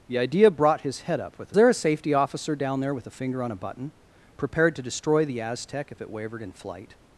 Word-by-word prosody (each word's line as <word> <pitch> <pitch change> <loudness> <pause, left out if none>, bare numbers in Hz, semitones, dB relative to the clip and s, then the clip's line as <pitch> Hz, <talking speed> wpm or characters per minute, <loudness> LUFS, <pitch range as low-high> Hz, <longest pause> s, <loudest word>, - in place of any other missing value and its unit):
The 125 - -4
idea 175 - +6
brought 150 -2 +3
his 135 -4 -6
head 160 -4 -3
up - - -11
with - - -15
a - - -4
there 225 +5 +8
a 240 - +5
safety 155 -3 0
officer 145 +2 0
down 135 -1 -3
there 140 +1 -2
with 120 - -10
a - - -14
finger 130 -1 -5
on 120 - -4
a 105 - -8
button... 125 +10 -10 0.4
prepared 160 +3 +2
to 135 - -9
destroy 155 +6 +1
the 125 -5 -6
Aztec 120 +4 -7
if 115 - -20
it - - -12
wavered 110 +1 -10
in 95 - -11
flight? - - -15
140 Hz, 250 wpm, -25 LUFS, 120-155 Hz, 0.4 s, there